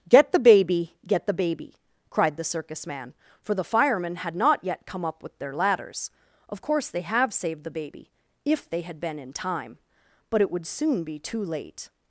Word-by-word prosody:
"Get 260 +8 +10
the 360 - +5
baby! 185 -8 +7
Get 200 -1 0
the 205 - +2
baby!" 170 -3 -3 0.3
cried 155 -2 +2
the 165 - -6
circus 160 -1 -5
man, 130 -3 -9 0.3
for 210 - -1
the 190 -2 -2
firemen 205 -6 +2
had 175 -2 -6
not 280 +8 +4
yet 185 -1 -5
come 180 -2 -7
up 160 0 -5
with - - -14
their 140 0 -8
ladders. 195 +5 -1 0.4
Of - - -9
course 300 -2 -1
they 175 - -4
have 225 +6 +1
saved 160 -5 -3
the 165 - -8
baby, 155 -3 -9 0.3
if 300 +1 0
they 170 +1 -3
had 170 -2 -11
been 160 -2 -5
in 130 -2 -13
time. 180 +5 -5 0.5
But 220 -2 +3
it 200 - +4
would 175 -2 -5
soon 285 - -1
be 155 -1 -9
too 215 +8 -5
late. 160 -6 -8
175 Hz, 205 wpm, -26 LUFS, 160-215 Hz, 0.5 s, Get